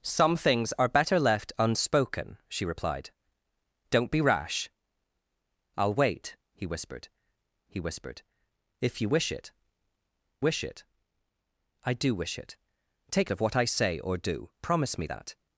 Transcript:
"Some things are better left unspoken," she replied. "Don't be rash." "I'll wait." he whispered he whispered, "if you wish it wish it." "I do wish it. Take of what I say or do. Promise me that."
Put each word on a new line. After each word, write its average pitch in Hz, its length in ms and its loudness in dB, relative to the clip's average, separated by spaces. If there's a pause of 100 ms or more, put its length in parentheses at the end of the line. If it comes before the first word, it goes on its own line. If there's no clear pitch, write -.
"Some 165 340 4
things 120 440 2
are 127 80 4
better 156 320 4
left 113 400 2
unspoken," 113 760 2 (120)
she - 160 -4
replied. 80 460 -4 (800)
"Don't 117 220 2
be 156 100 2
rash." 95 480 0 (1080)
"I'll 104 160 2
wait." 113 420 0 (180)
he - 120 -8
whispered 80 420 -8 (600)
he - 120 -8
whispered, 80 420 -8 (580)
"if - 200 -2
you 107 80 0
wish 156 240 0
it - 200 -10 (880)
wish 151 240 0
it." - 200 -12 (1000)
"I 127 100 0
do 123 220 0
wish 85 220 -6
it. - 180 -14 (540)
Take - 220 0
of 95 100 -2
what 110 160 2
I 123 80 4
say 95 360 0
or 92 160 -2
do. 80 340 -4 (120)
Promise 160 360 0
me 80 80 -4
that." - 280 -10 (240)